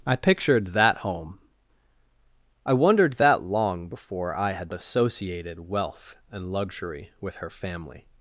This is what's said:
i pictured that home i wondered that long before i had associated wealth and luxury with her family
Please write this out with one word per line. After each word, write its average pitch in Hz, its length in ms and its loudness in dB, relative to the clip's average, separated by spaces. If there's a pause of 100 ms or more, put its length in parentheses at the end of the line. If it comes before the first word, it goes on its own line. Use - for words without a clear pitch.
i 127 100 2
pictured 123 580 2
that 107 260 4
home 87 420 -6 (1300)
i 135 80 2
wondered 170 420 4
that 143 280 4
long 92 460 -2
before 90 440 -6
i 101 200 -2
had 87 200 -8
associated 87 960 -4
wealth 95 460 -6 (160)
and 92 200 -8
luxury 92 600 -6 (100)
with 95 160 -8
her 82 140 -10
family 85 560 -10 (140)